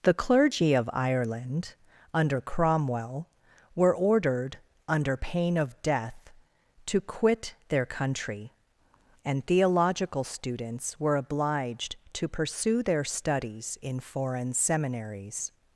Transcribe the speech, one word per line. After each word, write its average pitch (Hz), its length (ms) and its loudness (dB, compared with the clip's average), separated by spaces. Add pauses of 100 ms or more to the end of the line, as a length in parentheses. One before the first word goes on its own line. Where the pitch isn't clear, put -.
The 180 120 6
clergy 247 580 4
of 120 180 2
Ireland, 127 840 -2 (360)
under 147 300 2
Cromwell, 143 880 0 (460)
were 180 180 6
ordered, 160 640 2 (300)
under 143 280 2
pain 175 420 -2
of 147 260 -2
death, 120 480 -2 (560)
to 202 120 2
quit - 540 0 (160)
their 131 160 2
country, 127 680 -4 (720)
and 135 220 -2
theological 180 800 2
students 120 760 -8
were 151 180 2
obliged 143 800 -4 (160)
to - 140 -4
pursue 220 540 -2
their 165 220 0
studies 123 800 -4
in 131 160 -4
foreign 127 560 -4
seminaries. 110 960 -2 (240)